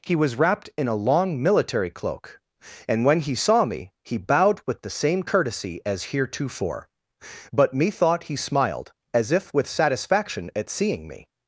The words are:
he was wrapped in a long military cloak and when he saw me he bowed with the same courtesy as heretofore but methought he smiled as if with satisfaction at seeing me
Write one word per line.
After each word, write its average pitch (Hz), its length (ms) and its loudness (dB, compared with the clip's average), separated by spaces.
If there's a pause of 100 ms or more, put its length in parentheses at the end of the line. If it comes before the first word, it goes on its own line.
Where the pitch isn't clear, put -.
he 180 120 0
was 151 200 2
wrapped 170 440 0
in 135 80 0
a 113 80 0
long 135 480 2
military 127 480 2
cloak - 500 -8 (460)
and 113 180 0
when 151 140 6
he 139 160 -4
saw 214 300 2
me 95 280 -8 (120)
he 120 120 -4
bowed 165 480 2
with - 180 -4
the 101 60 -8
same 175 360 -2
courtesy 113 640 -2
as 98 260 -4
heretofore 131 800 -4 (600)
but 131 240 4
methought 170 480 2
he 147 120 -8
smiled 117 560 -2 (220)
as 117 160 2
if 180 240 0
with 139 160 2
satisfaction 151 840 0
at 107 120 -2
seeing 139 380 -2
me 65 220 -14 (200)